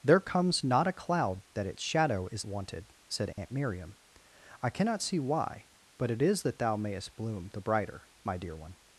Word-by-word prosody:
"There 180 - +10
comes 180 -4 +3
not 130 +6 +5
a 185 - +2
cloud 155 - 0
that 105 -2 -1
its 95 - -7
shadow 130 - +3
is 110 0 -6
wanted," 100 -2 -7 0.2
said - - -1
aunt - - -9
Miriam. 125 -9 -4 0.7
"I 125 - +2
cannot 205 - +1
see 185 - +1
why, 150 +3 -1 0.3
but 120 -2 0
it 115 - -1
is 195 +3 +5
that - - -1
thou 110 -3 +2
mayest 105 -1 -5
bloom 105 -5 -6
the 105 - -8
brighter, 110 -1 -1 0.2
my 95 -2 -2
dear 90 -3 -8
one." 80 +3 -15
110 Hz, 195 wpm, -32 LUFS, 95-160 Hz, 0.7 s, There